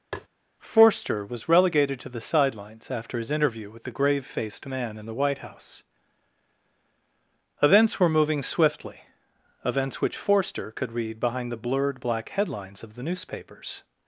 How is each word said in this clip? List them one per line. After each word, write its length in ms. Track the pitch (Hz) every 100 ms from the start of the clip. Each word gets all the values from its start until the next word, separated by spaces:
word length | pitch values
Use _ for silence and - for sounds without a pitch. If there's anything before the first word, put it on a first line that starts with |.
| _ - _ _ _ _
Forster 640 | - 226 226 - - 107
was 240 | 101 120 -
relegated 520 | 165 185 151 143 131
to 80 | 131
the 120 | 120
sidelines 680 | - 156 139 110 104 113 -
after 280 | 123 - 117
his 120 | 117
interview 400 | 151 147 110 104
with 140 | 113
the 60 | -
grave 360 | 113 139 143 135
faced 400 | - 110 - 139
man 320 | 131 120 107
in 80 | 107
the 80 |
White 240 | 113 143 139
House. 460 | 110 - - - _ _ _ _ _ _ _ _ _ _ _ _ _ _ _ _ _ _
Events 360 | 147 202 226 -
were 100 | 175
moving 340 | 156 151 147
swiftly 600 | - - 151 - 104 - - _ _ _ _ _
events 360 | 127 127 135 -
which 160 | 131 -
Forster 540 | - 202 180 - 101
could 220 | - 120
read 260 | 117 113 110
behind 320 | 120 123 120
the 60 | 117
blurred 420 | 120 135 139 131
black 300 | 123 113 -
headlines 540 | - 196 110 95 98
of 100 | 107
the 80 | 113
newspapers. 800 | 139 180 - 98 - 104 - - _ _